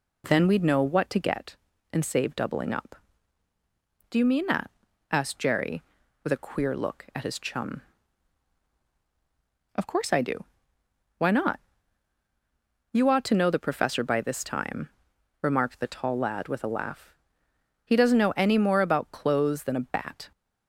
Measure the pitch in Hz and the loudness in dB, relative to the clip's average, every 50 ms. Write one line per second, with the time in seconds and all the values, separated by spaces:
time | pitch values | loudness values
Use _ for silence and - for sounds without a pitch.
0 | _ _ _ _ - - 151 156 175 180 202 208 175 156 143 139 139 139 156 190 | _ _ _ _ 0 2 4 4 6 4 4 4 4 2 4 2 2 2 2 0
1 | 185 _ - 196 - - - - - - - _ _ _ _ _ _ _ - - | 0 _ -4 -2 -2 -2 -4 -4 -8 -16 -20 _ _ _ _ _ _ _ -2 -2
2 | 151 - - 131 131 - - - 123 - - 73 64 - 107 - _ - - - | -2 0 -2 -2 -2 -2 -4 -4 -4 -4 -4 -6 -4 -4 -6 -6 _ -12 -20 -20
3 | _ _ _ _ _ _ _ _ _ _ _ _ _ _ _ _ _ _ _ _ | _ _ _ _ _ _ _ _ _ _ _ _ _ _ _ _ _ _ _ _
4 | _ _ - 233 240 247 262 285 370 392 - - - - _ _ _ _ _ _ | _ _ 0 2 2 2 2 2 0 0 -2 -2 -2 -8 _ _ _ _ _ _
5 | _ _ - 147 139 - - - - 139 120 - - - - 165 _ _ _ _ | _ _ -2 0 0 -2 -8 -2 -2 0 0 0 -2 -6 -8 -10 _ _ _ _
6 | _ _ _ _ _ 123 135 - - - - - 139 135 131 135 120 - - _ | _ _ _ _ _ -2 -2 -2 -4 -8 -4 -2 -2 -2 -2 -2 -4 -6 -6 _
7 | - - _ - - - - - - - - 127 123 - - - - _ _ _ | -20 -12 _ -8 -8 -6 -8 -6 -10 -8 -6 -6 -6 -6 -10 -12 -14 _ _ _
8 | _ _ _ _ _ _ _ _ _ _ _ _ _ _ _ _ _ _ _ _ | _ _ _ _ _ _ _ _ _ _ _ _ _ _ _ _ _ _ _ _
9 | _ _ _ _ _ _ _ _ _ _ _ _ _ _ _ - 196 - - 392 | _ _ _ _ _ _ _ _ _ _ _ _ _ _ _ -6 -6 -2 -4 -4
10 | 440 - - 139 - - - - - _ _ _ _ _ _ _ _ _ _ _ | 0 2 0 0 0 -2 -6 -8 -10 _ _ _ _ _ _ _ _ _ _ _
11 | _ _ _ _ 160 180 202 269 392 - - - _ _ _ _ _ _ _ _ | _ _ _ _ 2 2 2 2 2 0 -4 -4 _ _ _ _ _ _ _ _
12 | _ _ _ _ _ _ _ _ _ _ _ _ _ _ _ _ _ _ - 226 | _ _ _ _ _ _ _ _ _ _ _ _ _ _ _ _ _ _ 0 2
13 | 254 269 262 262 254 - 226 185 180 180 170 156 - - - - - 131 - - | 4 4 4 2 2 2 2 4 4 2 2 0 -2 -4 0 0 -2 0 0 -2
14 | 120 123 120 113 113 127 131 - - - - 73 - - - - 151 - _ _ | -2 0 0 -2 -2 -4 -6 -6 -8 -6 -6 -6 -6 -6 -8 -8 -10 -12 _ _
15 | _ _ _ _ _ _ _ _ - 147 139 131 127 120 - _ 120 - - - | _ _ _ _ _ _ _ _ -2 0 2 2 0 -2 -4 _ -8 -8 -6 -6
16 | - 127 127 123 131 107 107 101 - - 139 - - 110 113 110 - 107 - - | -4 -4 -2 -2 -2 -2 -4 -6 -6 -6 -6 -6 -4 -6 -4 -4 -6 -8 -10 -14
17 | - _ _ _ _ _ _ _ _ _ _ _ _ _ _ _ _ _ 233 233 | -20 _ _ _ _ _ _ _ _ _ _ _ _ _ _ _ _ _ 4 4
18 | 240 240 240 226 214 190 - - 190 208 220 220 208 196 190 196 196 175 160 147 | 6 6 6 4 4 4 2 2 2 4 4 4 4 4 4 2 4 4 2 0
19 | - _ - - - 147 147 143 147 147 147 147 - - 127 127 127 _ - - | 0 _ -14 -2 0 2 2 4 2 2 0 -2 -4 -4 -2 -2 -4 _ -4 -6
20 | - - - - - - _ _ _ _ _ _ _ | -6 -6 -14 -16 -20 -20 _ _ _ _ _ _ _